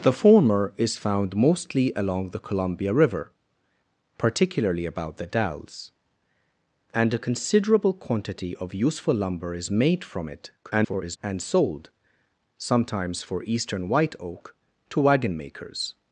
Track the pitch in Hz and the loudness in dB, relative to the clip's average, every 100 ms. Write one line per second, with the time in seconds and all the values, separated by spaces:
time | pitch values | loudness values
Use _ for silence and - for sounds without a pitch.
0 | - 123 208 214 131 101 98 - 113 - | 2 6 8 8 8 2 0 -2 -4 -2
1 | 107 101 98 101 131 175 - 135 127 - | -2 0 0 2 2 2 -2 0 0 0
2 | 98 92 92 104 - 98 92 90 98 120 | -2 -2 -4 -8 -4 -2 -2 -2 -2 2
3 | 151 92 73 _ _ _ _ _ _ _ | 2 0 -8 _ _ _ _ _ _ _
4 | _ - 113 - 185 139 104 87 85 82 | _ -2 -2 2 0 2 0 -2 -4 -6
5 | 80 80 87 117 98 73 - - - _ | -8 -8 -4 -2 -2 -4 -14 -18 -20 _
6 | _ _ _ _ _ _ _ _ _ 113 | _ _ _ _ _ _ _ _ _ 0
7 | 113 117 - 120 - 208 202 214 98 92 | 2 0 -2 -4 2 2 4 2 2 -2
8 | - 110 104 92 90 - 92 95 127 - | -4 -4 -4 -6 -8 -6 -8 0 0 0
9 | - 113 95 87 87 87 87 104 139 180 | -2 0 -2 -4 -6 -8 -2 2 2 2
10 | - 95 78 73 - _ - 107 107 98 | -4 -8 -8 -10 -18 _ -2 0 0 -2
11 | 85 - 104 95 - 185 139 73 - _ | -6 -8 -6 -6 0 2 2 -2 -14 _
12 | _ _ _ _ _ _ - 123 117 104 | _ _ _ _ _ _ 0 0 2 -4
13 | 90 85 - 92 101 117 - 98 90 131 | -4 -6 -6 -6 -2 -4 -2 -6 0 0
14 | 156 - 90 87 - _ _ _ _ - | 0 -4 -12 -12 -18 _ _ _ _ 2
15 | 139 139 120 82 69 - 87 - - - | 4 4 0 -4 -8 -14 -14 -10 -10 -10
16 | _ | _